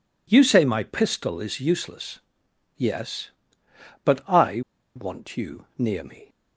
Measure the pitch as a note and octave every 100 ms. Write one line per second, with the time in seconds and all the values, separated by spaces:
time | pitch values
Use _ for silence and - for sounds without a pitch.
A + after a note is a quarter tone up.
0 | _ _ _ A#3 C4+ G3 C#3+ A2 - -
1 | A3 - - E2+ G#2 - C3+ F3 - -
2 | - - _ _ _ _ _ _ A#2+ F2
3 | A#2 - - _ _ _ _ _ - -
4 | - C3+ - F3+ B2 G#2+ B2+ _ _ B2+
5 | G2 F#2 - - F2+ - - - A#2 F#2
6 | C#2 - - _ _